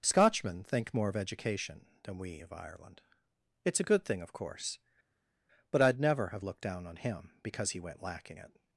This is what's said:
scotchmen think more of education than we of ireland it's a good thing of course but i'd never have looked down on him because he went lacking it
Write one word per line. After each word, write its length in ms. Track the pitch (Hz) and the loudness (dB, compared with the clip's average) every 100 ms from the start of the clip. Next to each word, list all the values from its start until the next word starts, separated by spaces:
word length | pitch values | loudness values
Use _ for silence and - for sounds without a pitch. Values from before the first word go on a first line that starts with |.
scotchmen 600 | - - 214 - 104 87 | 4 8 8 6 -4 -6
think 320 | 98 123 110 | 0 0 2
more 140 | 123 104 | 0 0
of 60 | |
education 720 | 104 95 113 117 101 - 76 - _ | 0 -4 -4 -2 -2 -6 -12 -20 _
than 140 | - 92 | -12 -8
we 240 | 92 80 | -8 -10
of 140 | 85 | -12
ireland 480 | 85 80 - - - _ _ _ _ _ _ 180 | -12 -12 -14 -20 -20 _ _ _ _ _ _ -2
it's 160 | 175 | 0
a 20 | |
good 220 | 196 202 - | 2 2 2
thing 160 | 95 | -4
of 100 | 85 | -4
course 480 | - 85 - - - _ _ _ _ _ _ _ _ _ | -8 -8 -6 -10 -10 _ _ _ _ _ _ _ _ _
but 100 | 139 | 6
i'd 180 | 131 127 | 6 6
never 300 | 151 139 95 | 2 2 -2
have 160 | 104 | -4
looked 180 | 95 - | -8 -6
down 240 | 104 90 87 | -6 -6 -10
on 120 | 85 | -6
him 340 | 123 87 85 _ | -4 -4 -10 _
because 300 | 110 - 101 | -10 -4 -4
he 80 | 92 | -4
went 240 | 87 - | -10 -8
lacking 360 | 92 87 - - | -8 -8 -12 -16
it 140 | - _ _ | -18 _ _